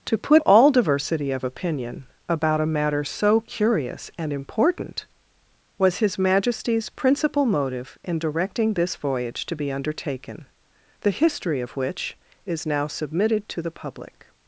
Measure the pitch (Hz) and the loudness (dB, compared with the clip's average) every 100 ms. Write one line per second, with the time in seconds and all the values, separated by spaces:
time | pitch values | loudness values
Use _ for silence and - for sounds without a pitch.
0 | - 220 - 302 - 208 277 254 180 143 | -2 -2 4 4 8 8 8 4 2 0
1 | - 160 139 131 127 - 180 147 120 123 | 0 -4 -2 -2 -4 -4 -4 -2 -4 -8
2 | 135 _ - 165 156 156 156 151 151 147 | -14 _ -4 0 2 2 0 0 0 -2
3 | 147 - 208 220 - - 214 196 123 - | -4 0 2 2 0 -2 0 2 -2 -8
4 | - - 156 143 139 - 294 349 - - | -12 -8 -4 -4 -4 2 2 2 -8 -10
5 | - _ _ _ _ _ _ _ 190 180 | -16 _ _ _ _ _ _ _ 2 4
6 | 208 - 185 190 220 233 - 226 - - | -2 2 2 4 2 -2 -2 -2 -2 0
7 | 262 277 302 294 262 160 135 123 127 - | 2 2 2 2 2 2 0 -4 -8 -12
8 | - 165 160 151 190 - 220 175 170 - | -4 -2 0 -2 -2 0 0 2 -2 -2
9 | 143 127 123 - - 151 143 135 143 151 | -2 -2 -2 -6 -8 -4 -2 -2 -4 -4
10 | - 131 - 110 139 _ _ _ _ _ | -6 -6 -10 -14 -16 _ _ _ _ _
11 | 208 185 311 - 175 139 123 - 131 - | -2 2 0 0 -2 -2 -2 -4 -4 -4
12 | - - _ _ - 165 151 147 147 - | -10 -12 _ _ -8 -6 -2 -2 -2 -4
13 | 147 160 220 214 - - 160 - 143 - | -4 0 0 0 -4 -6 -6 -8 -12 -10
14 | - _ - _ | -16 _ -20 _